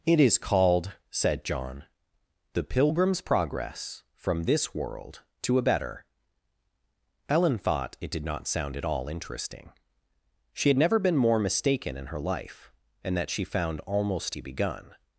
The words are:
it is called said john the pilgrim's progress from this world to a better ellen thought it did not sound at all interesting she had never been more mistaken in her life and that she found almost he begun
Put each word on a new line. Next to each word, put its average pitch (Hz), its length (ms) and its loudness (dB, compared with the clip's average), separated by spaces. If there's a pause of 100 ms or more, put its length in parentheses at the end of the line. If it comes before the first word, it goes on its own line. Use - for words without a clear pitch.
it 165 140 6
is 131 180 6
called 92 560 4 (160)
said 76 340 0
john 67 400 -6 (680)
the 170 100 0
pilgrim's 170 580 2
progress 76 840 -4 (120)
from 82 280 -2
this 127 300 0
world 53 480 -8 (220)
to 123 140 2
a 127 40 2
better 71 440 -2 (1200)
ellen 151 280 4
thought 76 440 -2
it 80 100 -6
did 76 140 -4
not 78 220 -4
sound 73 280 -2
at 69 80 -4
all 69 240 -2
interesting - 640 -8 (800)
she - 160 2
had 131 100 6
never 175 220 4
been 185 160 2
more 117 220 4
mistaken 104 580 0
in 67 120 -8
her 76 120 -6
life - 520 -6 (320)
and 92 120 0
that 87 140 -2
she 101 140 -4
found 82 380 -2
almost 101 540 -2
he 73 100 -10
begun 67 540 -6 (240)